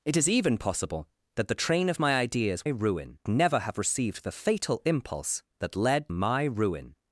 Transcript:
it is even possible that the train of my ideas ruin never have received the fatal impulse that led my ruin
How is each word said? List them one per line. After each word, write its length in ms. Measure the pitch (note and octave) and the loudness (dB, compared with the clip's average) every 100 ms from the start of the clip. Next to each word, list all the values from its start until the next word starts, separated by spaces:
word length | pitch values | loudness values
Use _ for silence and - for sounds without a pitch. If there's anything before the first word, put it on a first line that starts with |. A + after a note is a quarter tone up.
it 140 | - D#3+ | 0 2
is 100 | F3 | 4
even 300 | A#3+ F#3 A2 | 4 4 2
possible 500 | G2+ F2+ E2 D#2+ D#2 _ _ | 0 -2 -4 -6 -8 _ _
that 120 | - G2+ | -6 -4
the 80 | |
train 320 | A2 - E3 F#3 | -2 2 2 2
of 120 | D#3+ | 2
my 180 | D3 C3+ | 2 2
ideas 480 | B2 B2 G#2+ F2+ D3+ | 0 0 0 0 -2
ruin 500 | B2 G#2+ E2+ C2+ C2 - | 0 0 0 -6 -10 0
never 320 | A#2 E3+ C#3 | 2 4 2
have 180 | G#2 G#2 | -2 -4
received 460 | G2 - A#2 - | -2 0 -2 -4
the 80 | G2+ | -8
fatal 500 | - - A3 - B2 D#3+ | -4 -2 0 -2 -2 0
impulse 560 | D#3 - D2 - - _ _ | -2 -2 -8 -6 -8 _ _
that 160 | F2 F#2 | -6 0
led 360 | A#2+ C#3+ D3+ | 2 0 -2
my 340 | F2 G2+ C3 | -2 0 0
ruin 500 | D3 G#2+ G#2 D#2 C2 - _ | 0 0 0 -2 -10 -20 _